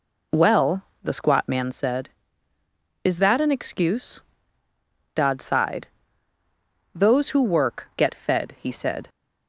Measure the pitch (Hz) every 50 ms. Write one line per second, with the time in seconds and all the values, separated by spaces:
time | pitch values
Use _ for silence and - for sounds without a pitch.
0 | _ _ _ _ _ _ - 156 254 294 226 180 135 143 180 196 _ _ _ _
1 | - - 147 - - 151 139 135 - - 135 127 127 131 127 - - 127 123 131
2 | 135 - _ _ _ _ _ _ _ _ _ _ _ _ _ _ _ _ _ _
3 | _ 185 175 170 196 196 226 269 311 302 285 254 - - - - 175 160 208 247
4 | - - - - _ _ _ _ _ _ _ _ _ _ _ _ _ _ _ _
5 | _ _ _ - 147 139 135 135 - - 139 131 104 - - - - _ _ _
6 | _ _ _ _ _ _ _ _ _ _ _ _ _ _ _ _ _ _ _ 170
7 | 190 214 240 285 285 - - 285 262 208 170 156 135 120 _ - - _ _ -
8 | 151 - - - - - 131 117 - - - _ - 131 120 - - 131 76 -
9 | - - _ _ _ _ _ _ _